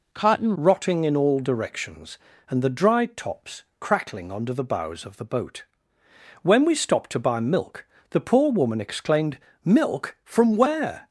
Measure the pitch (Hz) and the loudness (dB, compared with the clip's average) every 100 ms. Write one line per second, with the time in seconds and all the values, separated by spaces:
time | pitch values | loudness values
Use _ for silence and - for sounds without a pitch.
0 | _ - 214 220 220 175 160 190 - 170 | _ 0 0 2 0 2 2 2 0 0
1 | 156 147 143 135 135 120 98 - - 78 | 0 2 2 2 0 -2 -4 -8 -12 -14
2 | 80 - _ _ _ 127 131 127 196 233 | -18 -20 _ _ _ -2 -2 2 2 2
3 | 233 - - - - - _ _ - 98 | -2 -6 -10 -10 -14 -20 _ _ -2 -2
4 | - 101 90 98 117 127 127 98 80 85 | -2 -12 -10 -8 -6 -6 -4 -4 -4 -10
5 | - - 110 127 98 - - _ _ _ | -16 -16 -6 -6 -6 -14 -20 _ _ _
6 | _ _ - - 160 226 311 311 - - | _ _ -20 -6 4 4 4 0 0 0
7 | - - 123 117 117 175 - - - _ | 0 -2 -2 0 0 -2 -2 -14 -20 _
8 | _ 170 - 247 302 220 123 110 104 - | _ -4 2 4 4 2 0 -2 -6 -8
9 | - 156 156 139 _ _ 165 254 294 139 | 0 0 0 -6 _ _ 2 2 2 -4
10 | - - _ - 233 214 262 311 151 78 | -10 -16 _ 2 2 4 2 2 -6 -8
11 | - | -18